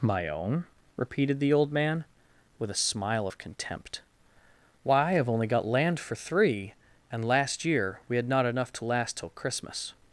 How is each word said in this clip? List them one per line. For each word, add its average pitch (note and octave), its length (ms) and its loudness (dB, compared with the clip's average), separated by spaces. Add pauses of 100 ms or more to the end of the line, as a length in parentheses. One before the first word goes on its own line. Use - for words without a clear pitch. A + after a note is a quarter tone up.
"My F#2+ 240 2
own?" F#2+ 380 -2 (320)
repeated C#3 420 0
the C#3+ 140 2
old D3 180 4
man, D3+ 340 0 (520)
with G#2+ 140 -4
a F#2+ 40 -6
smile G#2+ 520 -2
of F#2+ 120 -6
contempt; - 640 -12 (840)
"why C#3 260 4
I F#3+ 40 2
have C#3 160 4
only A2+ 180 2
got A2 200 2
land D3 320 2
for - 160 -6
three, B2 600 2 (360)
and A2+ 160 -2
last C3 380 2
year A2 420 0
we A#2+ 80 -2
had B2 140 0
not C3 160 4
enough B2 280 0
to - 120 -8
last A#2+ 320 -2
till - 140 -10
Christmas." - 600 -8 (200)